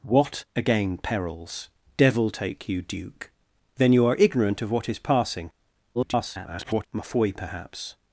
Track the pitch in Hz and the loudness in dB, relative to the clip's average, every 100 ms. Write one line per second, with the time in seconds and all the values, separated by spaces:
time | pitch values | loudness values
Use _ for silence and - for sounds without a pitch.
0 | - 127 143 - - - 120 110 98 90 | 4 4 4 -6 -6 -2 2 2 0 -4
1 | - 107 87 82 85 - - _ _ - | -4 -2 -4 -8 -12 -14 -16 _ _ 4
2 | 135 117 110 - 98 98 - 90 87 90 | 4 4 0 0 -6 -6 -6 -6 -4 -10
3 | 90 - - _ _ _ _ - 127 123 | -10 -16 -20 _ _ _ _ 2 6 6
4 | 120 131 208 135 104 101 107 117 113 110 | 6 4 4 4 0 0 -2 -2 -4 -8
5 | - 131 113 - 85 _ _ _ _ 120 | 0 0 0 -6 -10 _ _ _ _ -6
6 | 127 120 - 95 82 82 - 110 - 107 | -2 -2 -2 -12 -10 -12 -4 -4 -2 -10
7 | - 123 107 92 85 87 - - - - | -4 0 0 -2 -10 -10 -12 -14 -16 -16
8 | _ | _